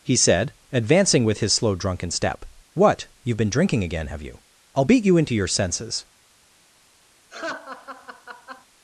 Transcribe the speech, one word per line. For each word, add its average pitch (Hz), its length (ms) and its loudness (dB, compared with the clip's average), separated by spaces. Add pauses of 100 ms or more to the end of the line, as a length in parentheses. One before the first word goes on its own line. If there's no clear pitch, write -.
he 131 120 0
said, 110 380 4 (180)
advancing 139 540 2
with 110 160 2
his 107 140 0
slow 107 240 0
drunken 90 360 -4
step. - 340 -4 (280)
'What, 170 340 2 (160)
you've 120 140 -2
been 110 120 0
drinking 135 340 0
again, 80 240 -4
have 73 160 -10
you? 62 180 -16 (340)
I'll 139 100 2
beat 220 220 2
you 185 120 6
into 147 180 2
your 98 120 0
senses. 107 580 -4 (2750)